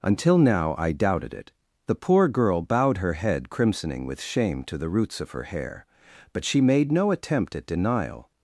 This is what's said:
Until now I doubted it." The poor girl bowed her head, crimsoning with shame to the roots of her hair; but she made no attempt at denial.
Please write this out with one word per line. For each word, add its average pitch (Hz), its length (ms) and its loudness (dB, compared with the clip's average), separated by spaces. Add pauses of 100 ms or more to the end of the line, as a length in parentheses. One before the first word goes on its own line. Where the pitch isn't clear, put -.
Until 160 340 4
now 95 400 4
I 82 140 0
doubted 78 420 -2
it." 50 180 -16 (360)
The - 80 0
poor 190 320 2
girl 107 340 2
bowed 120 380 0
her 90 160 -2
head, 80 360 -2
crimsoning 80 560 -2
with 67 160 -8
shame 85 440 -2
to 80 120 -8
the 80 120 -6
roots 104 300 -2
of 76 120 -8
her 62 120 -8
hair; 69 420 -10 (460)
but - 140 -6
she 139 160 2
made 139 300 4
no 196 200 2
attempt 131 440 -2
at 71 100 -8
denial. 85 640 -2 (140)